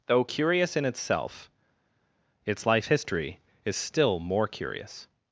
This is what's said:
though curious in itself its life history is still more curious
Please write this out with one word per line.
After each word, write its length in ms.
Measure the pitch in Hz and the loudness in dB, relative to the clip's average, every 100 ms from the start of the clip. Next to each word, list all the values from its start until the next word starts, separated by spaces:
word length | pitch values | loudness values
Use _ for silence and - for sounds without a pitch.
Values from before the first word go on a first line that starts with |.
| - | 4
though 160 | 123 | 2
curious 560 | 123 - 156 180 180 156 | 4 0 2 2 2 0
in 80 | |
itself 640 | 139 - - 87 60 - - _ _ _ _ _ _ _ _ _ | -2 -4 -2 0 -2 -12 -20 _ _ _ _ _ _ _ _ _
its 220 | - 104 113 | -6 -2 4
life 200 | 113 - | 2 4
history 540 | 147 - 87 71 - _ _ | 0 0 -4 -4 -10 _ _
is 120 | 113 - | -6 -6
still 420 | - 160 139 90 | -4 0 2 0
more 280 | 87 98 107 | 0 0 0
curious 600 | - 76 50 - - - _ _ | -4 -8 -8 -12 -18 -20 _ _